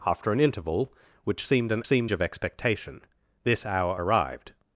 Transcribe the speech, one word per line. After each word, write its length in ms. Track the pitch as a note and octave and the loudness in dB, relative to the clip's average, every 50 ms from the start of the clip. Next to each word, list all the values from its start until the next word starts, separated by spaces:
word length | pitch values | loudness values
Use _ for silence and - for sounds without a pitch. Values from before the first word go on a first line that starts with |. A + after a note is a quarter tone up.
| - | 2
After 260 | G2 E2+ - - A2 | 0 0 2 0 0
an 80 | G#2 B2+ | 2 4
interval, 540 | D3+ C#3 - G2+ D#2+ D#2+ D#2+ F#2+ C3+ - _ _ _ _ _ _ _ | 2 2 2 -2 -4 -2 -2 -2 -2 -2 _ _ _ _ _ _ _
which 220 | G#2 G2+ - - | -4 -4 -2 0
seemed 260 | - C#3+ B2 A#2 A2+ | 2 2 2 2 0
an 120 | A2 A2 A2+ | -2 -2 0
seemed 260 | - C#3 B2+ A#2 A2+ | 2 2 2 2 0
of 100 | G2+ E2+ | 0 0
expectation, 800 | F2 E2+ - - - F2 _ - - B2 G#2+ - - - - - - _ _ _ _ _ _ _ | 0 -2 -2 -6 -6 -6 _ -2 0 0 0 0 -4 -14 -16 -18 -20 _ _ _ _ _ _ _
this 220 | _ A#2+ A#2+ - - | _ 0 0 0 0
hour 320 | G#2+ G2 F#2 F2+ F2 F#2 | -2 0 0 0 0 -2
arrived. 560 | F#2 F2 F#2 A2 G#2 D2+ C2 B1+ - _ - - _ _ _ _ | -2 0 2 2 2 2 0 -6 -12 _ -20 -20 _ _ _ _